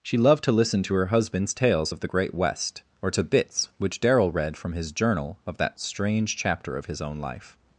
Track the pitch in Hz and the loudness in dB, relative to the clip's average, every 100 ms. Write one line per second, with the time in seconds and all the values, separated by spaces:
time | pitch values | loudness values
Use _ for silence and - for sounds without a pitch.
0 | - 123 123 151 - 113 113 101 92 95 | 0 4 6 6 4 2 4 0 0 0
1 | 92 113 110 92 98 - 127 82 80 - | 2 2 2 -2 -4 0 2 2 0 -6
2 | 85 92 95 82 90 - - - _ _ | -2 -2 -2 0 -2 -2 -10 -10 _ _
3 | 98 98 80 139 - - - _ 98 - | -2 -2 2 2 2 -4 -6 _ -4 0
4 | 117 131 92 80 78 78 90 87 82 76 | 2 4 4 0 -2 -4 -6 -6 -6 0
5 | 117 92 71 92 - - 80 - - - | 0 0 -4 -8 -12 -2 -4 -2 -10 -4
6 | 101 107 107 - 101 85 - 67 - 73 | -2 0 -2 -2 -2 -2 -4 -6 -6 -8
7 | 76 76 71 64 - _ _ | -6 -6 -8 -10 -16 _ _